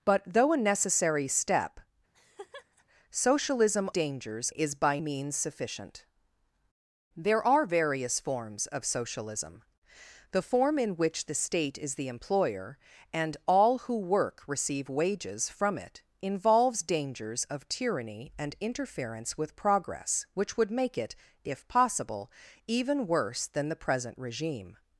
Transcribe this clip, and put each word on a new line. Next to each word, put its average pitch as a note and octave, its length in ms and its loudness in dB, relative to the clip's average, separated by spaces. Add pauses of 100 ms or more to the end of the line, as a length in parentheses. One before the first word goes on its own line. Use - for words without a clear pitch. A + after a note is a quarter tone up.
But, G3+ 220 4
though A#3 260 4
a E4 60 4
necessary F3 680 2
step, C#3 520 0 (1400)
Socialism A3+ 760 2
dangers C3 640 -4
is D3 260 -2
by C#3+ 240 2
means C#3+ 400 -4
sufficient. - 720 -8 (1080)
There G#3 300 2
are C#4 220 6
various D3 520 2
forms A2+ 480 -4
of C3+ 200 -6
Socialism: A2 760 -6 (680)
the F#3 80 2
form C#4 380 2
in G#3 180 0
which D#3+ 300 0
the D3+ 80 -6
State D#3 420 0
is C#3+ 180 -6
the C3+ 140 -6
employer, B2 720 -2 (340)
and D#3+ 240 -2 (100)
all G#3+ 320 6
who A#3+ 180 -4
work F3+ 480 0
receive C#3 440 -4
wages C#3 600 -2
from G3+ 300 -2
it, - 240 -16 (180)
involves A3 640 4
dangers C3 600 -4
of - 240 -10
tyranny B2+ 680 -4
and D3 220 -6
interference C#3 800 -6
with D#3 180 -6
progress - 800 0
which - 240 -2
would G#3+ 140 2
make B3 260 -2
it, A2+ 180 -4 (300)
if - 240 -6
possible, A2+ 600 0 (380)
even B3 400 0
worse C3 400 0
than D3 220 -2
the D#3+ 120 -6
present B2 360 -2
regime. A#2 600 -6 (240)